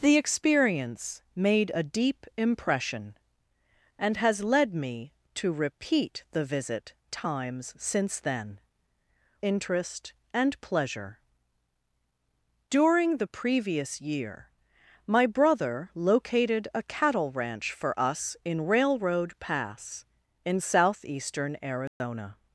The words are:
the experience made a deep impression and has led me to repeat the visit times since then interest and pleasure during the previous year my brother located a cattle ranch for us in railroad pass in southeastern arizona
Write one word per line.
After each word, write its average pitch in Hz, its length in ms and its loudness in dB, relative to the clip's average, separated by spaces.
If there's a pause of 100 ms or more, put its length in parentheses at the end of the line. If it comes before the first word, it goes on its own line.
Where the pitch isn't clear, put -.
the 294 160 8
experience 220 1040 2 (140)
made 208 400 2
a 165 80 0
deep 220 420 -2 (100)
impression 131 800 -2 (840)
and 208 180 0
has 202 260 2
led 240 300 2
me 131 400 -4 (220)
to 185 160 -2
repeat 156 800 -2
the 156 120 0
visit 131 600 -4
times 127 720 -6
since - 440 -2
then 110 420 -4 (840)
interest 196 720 -4 (180)
and 262 300 0
pleasure 117 560 -4 (1500)
during 330 480 4
the 202 80 -2
previous 202 760 -2
year 143 480 -6 (560)
my 240 220 4
brother 208 680 2
located 220 800 2
a 220 80 -2
cattle 214 500 0
ranch 117 420 -4
for - 260 -4
us 131 440 -2
in 165 200 -2
railroad 190 760 0
pass - 680 -6 (400)
in 180 140 0
southeastern 147 1000 0
arizona 123 720 -6 (180)